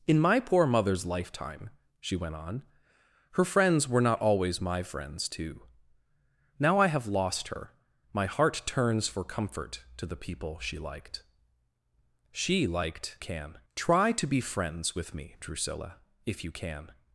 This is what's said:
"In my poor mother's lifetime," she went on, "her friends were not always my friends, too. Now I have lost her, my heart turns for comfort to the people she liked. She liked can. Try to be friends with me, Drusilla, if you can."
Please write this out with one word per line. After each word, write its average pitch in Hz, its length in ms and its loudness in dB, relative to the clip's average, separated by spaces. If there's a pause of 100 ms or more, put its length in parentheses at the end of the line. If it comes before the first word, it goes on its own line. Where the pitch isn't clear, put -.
"In 160 120 6
my 185 200 4
poor 185 260 6
mother's 101 400 4
lifetime," 87 640 -6 (300)
she - 160 -4
went 82 200 -4
on, 85 280 -8 (720)
"her 185 120 4
friends 180 420 4
were 123 140 4
not 117 180 4
always 92 400 4
my 90 240 -2
friends, 73 460 -8
too. 80 320 -8 (960)
Now 170 200 4
I 196 80 8
have 147 200 0
lost 95 420 0
her, - 260 -10 (400)
my 101 120 0
heart - 400 2
turns 113 420 2
for - 160 -4
comfort - 600 -6 (120)
to - 80 -8
the 87 120 -8
people 80 420 -10
she - 200 -8
liked. 73 440 -10 (1080)
She 175 360 0
liked 82 520 -4
can. 78 420 -10 (160)
Try 196 380 2
to 226 140 -2
be 139 140 2
friends 82 540 -4
with 85 200 -6
me, 80 260 -12
Drusilla, 78 580 -8 (280)
if 104 180 -6
you 87 60 -6
can." 78 420 -10 (220)